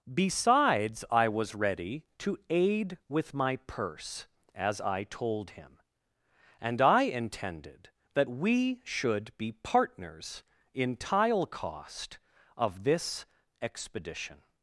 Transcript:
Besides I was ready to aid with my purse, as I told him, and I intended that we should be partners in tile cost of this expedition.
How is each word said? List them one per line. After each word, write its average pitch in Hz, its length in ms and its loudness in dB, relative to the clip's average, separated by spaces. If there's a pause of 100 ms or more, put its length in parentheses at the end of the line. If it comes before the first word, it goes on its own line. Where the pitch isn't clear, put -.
(100)
Besides 175 1000 4
I 117 180 6
was 107 240 -2
ready 101 540 -2 (100)
to 202 200 -2 (120)
aid 185 480 2 (100)
with 151 280 -2
my 131 220 2
purse, - 680 -8 (280)
as 101 260 0
I 98 220 -2
told 107 480 -4
him, 71 280 -20 (800)
and 120 220 -2
I 185 220 8
intended 92 880 -6 (240)
that 143 140 2
we 240 580 0
should 110 520 -2
be 110 140 -6
partners - 920 -2 (280)
in 127 220 0
tile 202 520 2
cost - 720 -10 (380)
of 98 280 -2
this - 400 0 (360)
expedition. 80 840 -10 (200)